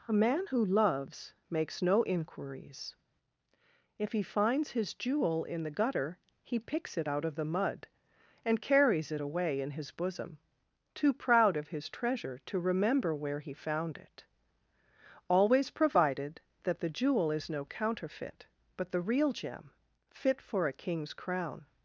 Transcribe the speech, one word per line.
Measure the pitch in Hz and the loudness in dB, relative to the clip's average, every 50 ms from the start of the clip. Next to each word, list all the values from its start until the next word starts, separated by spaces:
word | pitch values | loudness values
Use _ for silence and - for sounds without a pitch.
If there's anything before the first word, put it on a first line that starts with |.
| _ | _
A | - 220 | 0 2
man | 208 214 233 269 339 392 - | 4 4 4 2 0 -2 0
who | 262 240 220 | 0 0 2
loves | 185 185 214 220 185 139 139 139 151 - - - - _ _ _ _ | 4 4 4 4 4 2 0 -4 -8 -12 -16 -16 -18 _ _ _ _
makes | 165 160 160 160 - - | -2 -2 -2 -2 -2 -2
no | 185 175 190 220 - | 2 4 4 4 2
inquiries. | - 180 175 160 - - - 143 139 135 135 - 143 135 - - - - _ _ _ _ _ _ _ _ _ _ _ _ _ _ _ _ _ _ _ _ | 2 0 -2 -2 -6 -8 -10 -10 -10 -10 -12 -14 -16 -16 -14 -14 -14 -14 _ _ _ _ _ _ _ _ _ _ _ _ _ _ _ _ _ _ _ _
If | - 208 208 - | -6 -4 -2 0
he | 214 | -2
finds | 190 - - 208 202 226 254 285 302 - | -2 0 0 2 2 2 2 0 -2 -2
his | - 247 208 - - | -2 -4 -2 -4 -6
jewel | _ - 247 277 302 247 170 165 165 160 | _ -4 -2 0 2 2 2 0 0 -2
in | - 165 165 160 | -4 -4 -4 -4
the | 156 | -4
gutter, | 147 196 214 262 - 151 135 156 180 _ _ _ _ _ | -2 -2 -2 0 0 -2 -2 -2 -6 _ _ _ _ _
he | _ - 247 | _ -4 -4
picks | 226 - - 294 330 _ - - | -4 -4 -2 -6 -4 _ -4 -4
it | 170 151 151 | -4 -2 0
out | 143 147 147 | -2 0 -2
of | 165 143 | -2 -2
the | 156 151 | -2 -4
mud | 156 160 185 202 151 117 - - _ _ _ _ _ _ _ _ _ _ _ _ | -2 0 0 0 -2 -2 -6 -14 _ _ _ _ _ _ _ _ _ _ _ _
and | 226 226 226 | 0 0 0
carries | - - 277 277 285 262 190 156 156 - | 2 4 4 6 6 6 4 2 0 -2
it | 156 147 | -4 -4
away | 147 143 151 175 180 165 139 135 | -4 -4 -2 -2 0 0 0 -2
in | 135 143 | -2 -4
his | 139 160 143 - | -6 -8 -8 -10
bosom, | - - 175 185 185 - - - 156 - _ _ _ _ _ _ _ _ _ _ _ | -6 -4 -4 -4 -4 -6 -10 -10 -10 -18 _ _ _ _ _ _ _ _ _ _ _
too | - - 294 269 | 0 2 2 2
proud | - - - 240 233 226 202 165 | 0 2 4 4 6 6 4 4
of | 151 151 - | 0 -4 -4
his | - 151 - - | -8 -8 -8 -8
treasure | - - - 240 262 233 - 135 127 123 _ | -8 -4 -2 -2 -2 -2 -4 -8 -8 -10 _
to | - - 180 | -4 -4 0
remember | 170 185 185 185 196 220 269 277 220 180 156 | 0 2 2 2 2 2 2 2 2 0 -2
where | 143 147 143 143 147 | -2 -2 -2 -2 -4
he | 131 139 139 | -4 -8 -10
found | - - 160 151 156 165 165 147 | -6 -4 -2 0 0 0 -2 -6
it; | - - _ _ - - _ _ _ _ _ _ _ _ _ _ _ _ _ _ _ - - - - _ _ | -8 -14 _ _ -20 -20 _ _ _ _ _ _ _ _ _ _ _ _ _ _ _ -20 -20 -20 -20 _ _
always | 180 185 202 214 247 269 269 - | 6 6 8 8 6 4 4 0
provided | _ - 311 302 - 185 160 143 135 139 139 147 160 - _ _ _ _ - | _ 0 0 4 6 6 4 4 2 -2 -6 -8 -8 -14 _ _ _ _ -2
that | 185 170 - | -2 -2 0
the | - 165 | -2 -4
jewel | 156 - 240 277 277 214 170 156 | -2 0 0 2 2 2 2 2
is | 156 156 - - | 0 -2 -2 -4
no | 156 143 143 | -4 -6 -6
counterfeit, | - - - 214 220 226 - - 151 - - - - _ _ - _ _ _ _ _ _ | -8 -6 -4 -4 -4 -2 -4 -8 -12 -10 -10 -10 -10 _ _ -20 _ _ _ _ _ _
but | - 185 - | -8 -6 -2
the | - 180 | -2 -2
real | 175 196 240 277 302 294 | 0 0 2 2 2 2
gem, | 233 - - 131 123 - - 139 _ _ _ _ _ _ _ _ | 0 -2 -6 -8 -8 -10 -14 -18 _ _ _ _ _ _ _ _
fit | _ - - 262 262 - | _ 0 2 2 2 2
for | - - - 196 175 143 | -4 -4 0 0 0 0
a | - | -2
king's | - - 185 170 160 151 151 - | -4 -4 -4 -2 -2 -4 -6 -10
crown. | - - - 180 185 175 151 - - 147 _ _ _ | -10 -6 -4 -2 -2 -2 -4 -6 -10 -16 _ _ _